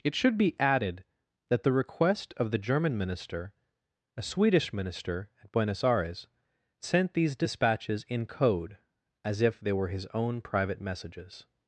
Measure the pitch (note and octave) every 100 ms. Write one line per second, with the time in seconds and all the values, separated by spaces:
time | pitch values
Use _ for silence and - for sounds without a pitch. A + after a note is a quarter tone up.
0 | D3+ - B3+ G#3+ G3+ - C3+ C3+ G2+ F2
1 | - _ _ _ _ A#2+ C#3 C3 C3 -
2 | E3+ G3+ - - A2+ G#2+ G2+ C#3 E3 A2+
3 | F#2 F2+ - E2+ F#2 _ _ _ _ _
4 | _ - - - G#3+ F3+ - G2+ F#2 -
5 | - F2 G#2 _ - A2+ G#2 G2+ B2+ A2+
6 | E2 F2 - _ _ _ _ _ - F3
7 | F#3 - D#3+ C3 B2 - A#2 A2+ - G#2+
8 | - A#2+ A2+ - C3 F2+ E2+ - _ _
9 | _ _ G#2+ G#2 A#2 - G2+ G2 F#2 F#2+
10 | G2 A2+ A#2 A#2+ - G2+ F#2+ G2 G2 F2+
11 | E2+ E2+ F2 - - _